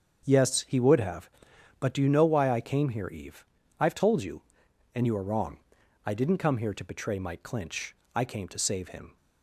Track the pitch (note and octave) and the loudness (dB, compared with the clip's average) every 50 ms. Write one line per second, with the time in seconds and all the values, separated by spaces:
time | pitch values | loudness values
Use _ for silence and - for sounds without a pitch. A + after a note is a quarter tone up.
0 | _ _ _ _ _ C3+ C3+ C3+ C3 - - - - - - B2+ A#2+ C3+ D#3+ C#3+ | _ _ _ _ _ 4 6 6 6 4 0 -4 -4 -2 -2 4 6 6 6 6
1 | G#2+ F#2 E2+ - - - _ _ - _ - - - - _ _ - C3 - - | 4 -4 -6 -8 -12 -18 _ _ -20 _ -20 -20 -20 -20 _ _ -4 -2 0 2
2 | C#3 C#3 C#3+ D3 D#3+ E3 D#3 D3 C#3 C3 A#2+ A#2 - - C3+ C#3+ D3 C3+ G#2+ A2+ | 2 4 6 6 6 6 4 4 4 2 2 0 -2 -2 -2 -2 -2 -2 -2 -6
3 | F#2 - E2 D#2 C#2+ D2 - - - _ _ _ _ _ _ _ C#3+ E3+ - - | -8 -8 -10 -12 -14 -16 -18 -20 -20 _ _ _ _ _ _ _ -2 -2 0 2
4 | - G#3+ A#3 D#3 G2 F2 - - _ _ _ _ _ _ _ _ _ _ _ B2 | 2 2 2 2 -4 -6 -10 -12 _ _ _ _ _ _ _ _ _ _ _ -2
5 | B2 A#2+ A2 G2+ F#2+ G2 G#2+ A2 F#2+ - - - _ _ _ _ _ _ _ _ | 0 0 0 -2 -2 -2 -2 -2 -2 -4 -6 -16 _ _ _ _ _ _ _ _
6 | _ G#2+ G#2+ G#2+ B2+ D#3 F#3+ F3+ - D#3 C3+ G#2+ A#2 G#2+ F#2+ - F#2 - E2+ - | _ -6 -2 -2 0 0 0 0 0 -2 -2 0 -2 -4 -6 -6 -12 -12 -12 -8
7 | - A#2+ G#2 F#2+ F#2+ F2 E2+ - _ - - A#2 F2 D#2 - - - - _ _ | -6 -6 -4 -4 -4 -8 -8 -10 _ -8 -8 -8 -8 -8 -10 -10 -10 -12 _ _
8 | _ _ _ A#2+ B2+ - - G#2+ F#2+ E2+ - G2+ - - G#2+ F#2 F2+ - - - | _ _ _ -4 -4 -4 -6 -10 -10 -10 -8 -6 -4 -4 -4 -4 -6 -10 -14 -18
9 | - - _ _ _ _ _ _ | -18 -20 _ _ _ _ _ _